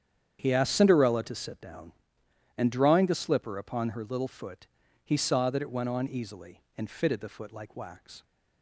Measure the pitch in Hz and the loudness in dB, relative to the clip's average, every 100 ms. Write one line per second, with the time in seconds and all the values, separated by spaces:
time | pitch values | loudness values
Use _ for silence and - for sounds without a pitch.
0 | _ _ _ _ 135 127 135 - 202 165 | _ _ _ _ 0 2 0 4 6 8
1 | 127 117 113 120 - - 92 80 82 _ | 6 2 -6 -10 -12 -14 -16 -16 -18 _
2 | _ _ _ _ _ - 120 123 139 170 | _ _ _ _ _ -2 0 4 6 6
3 | 185 170 - 139 117 98 - 120 113 110 | 4 0 0 -2 -2 -10 -6 -4 -4 -6
4 | 107 127 131 - 104 90 - _ _ _ | -8 -6 -6 -8 -14 -14 -20 _ _ _
5 | _ 147 - 135 127 135 139 123 123 123 | _ -2 2 2 2 0 -2 -4 -2 -2
6 | 135 131 104 101 87 - _ - 107 - | -4 -4 -8 -12 -18 -20 _ -10 -10 -2
7 | 160 107 104 - 104 110 107 - 95 87 | -2 -2 -6 -12 -14 -12 -14 -12 -14 -14
8 | _ - _ _ _ _ | _ -20 _ _ _ _